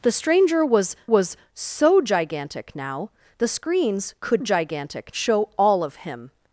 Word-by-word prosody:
The 240 - +4
stranger 325 - +3
was 215 - +2
was 210 -6 +2 0.2
so 335 +6 +3
gigantic 160 - -4
now, 135 +8 -8 0.3
the 235 - +1
screens 225 - -2
could 235 +2 -1
gigantic 160 - -4
show 215 -3 0
all 195 -3 +4
of 145 - -9
him. 120 +1 -13
205 Hz, 140 wpm, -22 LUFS, 160-245 Hz, 0.3 s, The